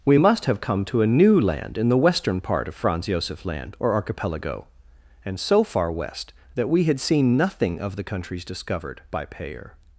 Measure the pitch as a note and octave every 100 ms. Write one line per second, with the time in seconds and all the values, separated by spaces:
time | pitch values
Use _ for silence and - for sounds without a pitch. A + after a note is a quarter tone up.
0 | - C#3+ F#3 A3+ - G2+ - G2 G2 A#2
1 | G#2+ B2+ G3+ G#3 G2+ D2 - - A#2 B2+
2 | D#3+ F3 - F#2 - E2+ A#1+ - G#2+ E2+
3 | F#2 F2 - - F#2 D2+ B1 - A#2 G#2
4 | - - F#2+ D#2+ D#2 G#1+ - - - -
5 | - - G2 F#2 - G#3 A3 - E2+ E2
6 | D2+ - - - - A#2+ A#2 E3+ D#3+ C3+
7 | - D3+ C3 B2 F#3 - G2 E2+ G2 F#2
8 | - F#2+ - F2+ - F#2 - F2 D2+ C2+
9 | - E2 D2 - D2 B1 - - -